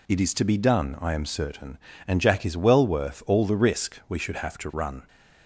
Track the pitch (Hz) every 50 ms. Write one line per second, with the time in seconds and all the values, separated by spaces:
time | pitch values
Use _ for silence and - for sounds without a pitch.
0 | _ - 101 90 98 - - - 113 98 107 101 104 127 123 101 73 67 67 76
1 | 87 82 80 76 76 - - - 78 71 - - 71 67 67 - - - - -
2 | - - 92 90 - 110 95 95 - 90 82 87 87 113 127 143 135 104 82 73
3 | 69 69 71 - - - 98 107 110 95 107 101 117 113 90 - - - - -
4 | _ _ 98 85 - - 80 - - 76 - - - 78 73 78 80 71 67 64
5 | - _ _ _ _ _ _ _ _